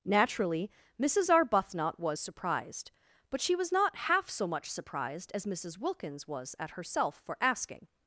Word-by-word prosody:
Naturally 205 Hz, -3 st, +3 dB, 0.3 s
Missus 320 Hz, -, +3 dB
Arbuthnot 195 Hz, -, +4 dB
was 155 Hz, -3 st, -1 dB
surprised; -, -, -4 dB, 0.4 s
but 270 Hz, -1 st, -3 dB
she 360 Hz, -, +4 dB
was 365 Hz, -1 st, -2 dB
not 390 Hz, +1 st, +4 dB
half 370 Hz, +3 st, +4 dB
so 200 Hz, -4 st, -2 dB
much 155 Hz, -3 st, -4 dB
surprised 145 Hz, +6 st, -6 dB
as 205 Hz, 0 st, -4 dB
Missus 180 Hz, -1 st, -6 dB
Wilkins 170 Hz, -, -5 dB
was 130 Hz, -2 st, -7 dB
at 160 Hz, -1 st, -6 dB
herself 180 Hz, -2 st, -2 dB
for -, -, -6 dB
asking. -, -, +1 dB
195 Hz, 155 wpm, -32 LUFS, -, 0.4 s, Arbuthnot